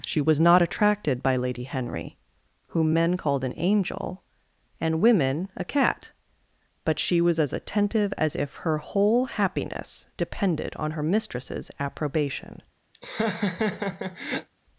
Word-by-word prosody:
She 155 - 0
was 155 +1 +3
not 170 +2 +7
attracted 200 - +1
by 130 -1 +2
Lady 125 -1 -2
Henry, 130 -1 -5 0.5
whom 160 -1 +1
men 165 +2 +3
called 140 -5 0
an 130 - -1
angel, 185 0 0 0.6
and 160 +1 0
women 180 - +4
"a 180 - -3
cat," 280 +9 0 0.7
but - - +1
she 175 -2 +3
was 170 -1 +3
as 150 -4 +2
attentive 205 0 0
as 155 -1 +1
if 145 - -3
her 160 -2 0
whole 210 +10 +2
happiness - - -3
depended 185 -7 -1
on 155 0 -3
her 155 -2 -4
mistress's 155 - -1
approbation. 145 0 -3
160 Hz, 125 wpm, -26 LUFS, 145-195 Hz, 0.7 s, not